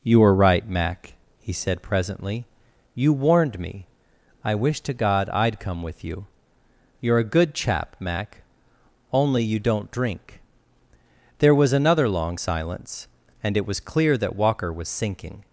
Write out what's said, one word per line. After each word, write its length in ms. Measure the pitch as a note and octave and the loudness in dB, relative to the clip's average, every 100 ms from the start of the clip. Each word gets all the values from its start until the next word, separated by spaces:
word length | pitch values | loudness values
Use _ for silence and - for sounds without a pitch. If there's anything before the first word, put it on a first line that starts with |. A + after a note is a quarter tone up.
"You 160 | A2+ A2+ | 6 8
were 140 | G#2 | 8
right, 340 | F#2+ G2 F2 A2 | 8 6 4 0
Mac," 480 | F2+ E2+ E2+ - - _ _ | -2 -2 -4 -16 -20 _ _
he 140 | - | -10
said 280 | F2+ - F2+ | -6 -4 -6
presently. 680 | - G2 F#2 F#2+ F#2+ A2+ A#2+ _ _ _ _ | -2 -2 -2 -8 -8 -8 -10 _ _ _ _
"You 180 | - C#3+ | -2 0
warned 460 | C#3+ C#3+ E3+ D3+ F2+ | 2 4 4 2 -4
me." 260 | F2 G2 - _ _ _ _ _ | -8 -10 -18 _ _ _ _ _
"I 120 | A2 | -4
wish 260 | G#2+ C3+ D3+ | 0 0 -2
to 120 | - | -8
God 360 | A#2+ G#2+ G2 G2 | -2 0 0 0
I'd 300 | G2+ A#2 A2 | -2 -2 -2
come 240 | G2+ F2 | -8 -6
with 200 | E2 - | -8 -10
you." 220 | E2 F2+ G2+ _ _ _ _ _ _ _ | -10 -10 -14 _ _ _ _ _ _ _
"You're 200 | A#2 A#2 | 0 0
a 40 | |
good 300 | A2+ D#3+ E3+ | 2 2 0
chap, 420 | - B2 E2+ - - | -2 -2 -2 -4 -8
Mac, 420 | F#2 F2 G#2+ - _ _ _ _ _ _ _ | -6 -6 -8 -16 _ _ _ _ _ _ _
only 300 | C3 C#3+ B2+ | 0 0 0
you 160 | A2+ A2 | 0 0
don't 320 | A2 G#2+ G2+ | 0 -2 -4
drink." 500 | A#2+ B2 F2 - - _ _ _ _ _ _ _ _ _ _ | -6 -6 -6 -14 -20 _ _ _ _ _ _ _ _ _ _
There 140 | D3 | 4
was 200 | C#3+ C#3+ | 6 4
another 360 | C#3 D3+ E3 B2 | 2 2 2 2
long 280 | F2+ E2 | 0 -4
silence, 720 | F2+ - D#2+ D#2+ F2+ - - - _ _ _ | -4 -4 -4 -4 -10 -12 -18 -20 _ _ _
and 140 | G#2+ G#2 | -4 -2
it 80 | |
was 140 | G2 G2 | -2 -8
clear 380 | - D#3+ D#3 C3 | -4 0 0 0
that 180 | G2 | -2
Walker 360 | G2 G#2+ A2 F2 | 0 0 0 -6
was 160 | E2 E2 | -6 -10
sinking. 560 | - G#2+ F#2+ - G#2 _ | -6 -6 -6 -12 -16 _